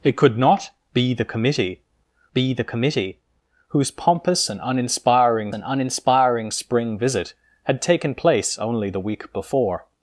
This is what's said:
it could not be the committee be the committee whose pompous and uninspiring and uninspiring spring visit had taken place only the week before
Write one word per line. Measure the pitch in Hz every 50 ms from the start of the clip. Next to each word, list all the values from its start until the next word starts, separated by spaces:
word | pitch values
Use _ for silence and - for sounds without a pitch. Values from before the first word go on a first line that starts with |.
| _
it | 143 123
could | - - 127 107
not | 113 131 147 190 196 - - _ _ _ _ _
be | 123 123 127 123
the | 113 113
committee | - - 113 110 131 147 - 104 92 90 _ _ _ _ _ _ _ _ _ _ _ _
be | 127 131 131 127
the | 120 120
committee | - - 117 120 147 151 131 95 95 - _ _ _ _ _ _ _ _ _ _ _
whose | - 147 135 -
pompous | - - - - 175 170 - 180 180 175 - -
and | 107 95
uninspiring | 85 123 127 127 123 120 - - _ 123 120 123 123 120 117 113 107 104
and | 107 104 -
uninspiring | 92 135 135 131 131 - - _ 131 127 131 131 127 120 117 110 107
spring | - - - _ 123 117 117 117 110 98
visit | 117 135 127 95 87 - - _ _ _ _ _ _
had | - 135 131
taken | - - 175 160 - 147 131
place | - - 165 131 123 - - - -
only | 107 113 120 113 104 98
the | 92 98
week | 92 107 107 - - -
before | - 95 - - - 135 120 95 90 87 - _ _ _